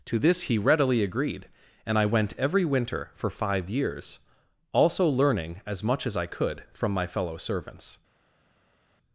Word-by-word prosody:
To 115 Hz, -, -1 dB
this 175 Hz, +5 st, +4 dB
he 120 Hz, -9 st, +1 dB
readily 130 Hz, +1 st, +4 dB
agreed, 95 Hz, -2 st, -3 dB, 0.4 s
and 110 Hz, -1 st, +1 dB
I 105 Hz, -, +5 dB
went 105 Hz, -1 st, +1 dB
every 175 Hz, +9 st, +2 dB
winter 130 Hz, -6 st, -1 dB
for -, -, -3 dB
five 100 Hz, -3 st, -2 dB
years, 135 Hz, +6 st, -3 dB, 0.5 s
also 170 Hz, +2 st, +5 dB
learning 130 Hz, -, +1 dB
as 105 Hz, -1 st, -5 dB
much 125 Hz, +4 st, 0 dB
as 105 Hz, -, -3 dB
I 90 Hz, -, 0 dB
could 85 Hz, -, -4 dB
from -, -, -2 dB
my 90 Hz, -2 st, -1 dB
fellow 85 Hz, -2 st, -4 dB
servants. -, -, -4 dB
110 Hz, 160 wpm, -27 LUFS, 100-140 Hz, 0.5 s, I